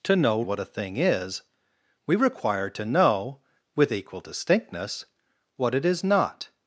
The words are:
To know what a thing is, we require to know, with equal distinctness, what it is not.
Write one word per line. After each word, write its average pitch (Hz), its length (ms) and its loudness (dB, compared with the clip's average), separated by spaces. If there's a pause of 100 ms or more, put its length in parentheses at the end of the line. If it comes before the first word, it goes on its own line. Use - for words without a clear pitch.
To 190 120 4
know 117 260 4
what 101 200 -2
a 95 60 -4
thing 98 320 -8
is, 104 460 -2 (640)
we 156 80 2
require 104 560 0
to 107 140 -6
know, 123 540 2 (360)
with 147 160 4
equal 95 300 -6
distinctness, 104 840 -2 (520)
what 123 180 0
it 135 100 -2
is 175 180 0
not. 190 460 0 (180)